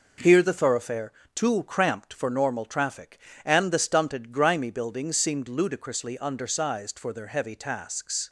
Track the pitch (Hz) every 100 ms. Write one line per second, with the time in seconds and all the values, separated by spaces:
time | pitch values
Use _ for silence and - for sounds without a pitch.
0 | _ - 170 180 180 175 143 120 - 113
1 | 107 _ _ - 233 220 - - 185 101
2 | _ - 131 127 139 120 110 147 139 -
3 | - - - - - 160 190 160 - 160
4 | 156 135 117 123 151 170 120 117 117 117
5 | 156 156 165 143 120 127 196 143 - 113
6 | 120 127 143 127 123 - 151 110 101 -
7 | 123 110 104 143 117 110 143 113 82 -
8 | - - -